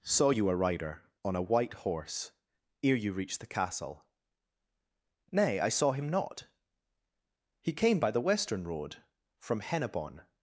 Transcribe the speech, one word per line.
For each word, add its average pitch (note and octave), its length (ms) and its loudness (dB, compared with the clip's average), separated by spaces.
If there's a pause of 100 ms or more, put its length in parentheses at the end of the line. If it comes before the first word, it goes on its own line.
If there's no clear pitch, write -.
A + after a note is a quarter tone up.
Saw - 300 4
you G#2+ 200 4
a F2+ 60 4
rider F2 480 0 (220)
on F#2+ 100 -2
a F2+ 80 0
white A#2 300 2
horse - 600 -6 (500)
ere C3+ 120 4
you G#2 180 0
reached F#2 280 -6
the - 60 -12
Castle?" F2+ 600 -4 (1200)
"Nay, E3+ 280 2
I F2+ 100 2
saw C3+ 240 2
him C#3+ 160 -4
not?" - 380 -4 (1120)
"He E3 120 -2
came A3 260 4
by A2+ 120 2
the A#2+ 100 2
western C3 440 0
road D#2 380 -6 (340)
from A2 240 -2
Hennebon. F2 640 -4 (200)